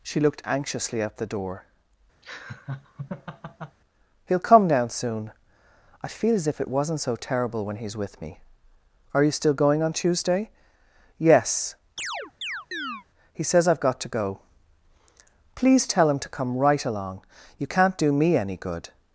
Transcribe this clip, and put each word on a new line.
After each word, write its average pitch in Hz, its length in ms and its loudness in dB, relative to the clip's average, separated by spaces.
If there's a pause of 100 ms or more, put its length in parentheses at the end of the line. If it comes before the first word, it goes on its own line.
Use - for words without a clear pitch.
She - 160 -4
looked 147 260 2
anxiously 127 540 -4
at 107 180 -4
the 110 100 -4
door. 95 400 -6 (2500)
"he'll 180 120 0
come 202 300 6
down 123 220 2
soon? 110 420 -6 (720)
I 156 40 -10
feel 226 280 0
as 160 100 0
if 147 160 -2
it - 60 -2
wasn't 147 320 -2
so 127 180 -2
terrible 117 500 -2
when 107 120 -6
he's 107 180 -8
with 101 240 -6
me." 80 220 -12 (720)
"Are 143 100 4
you 151 80 4
still 151 220 0
going 147 280 2
on 160 120 -2
Tuesday?" 180 580 -2 (680)
"Yes, - 580 4 (1600)
he - 80 -8
says 170 240 4
I've 170 160 2
got 131 200 0
to 123 60 -10
go. 101 340 -4 (1120)
Please 262 320 4
tell 165 200 4
him 139 120 2
to - 80 -10
come 123 300 -4
right 143 280 2
along. 98 400 -6 (320)
You 143 80 -4
can't 185 320 2
do 151 140 2
me 156 240 2
any 98 200 -2
good. 85 340 -8 (240)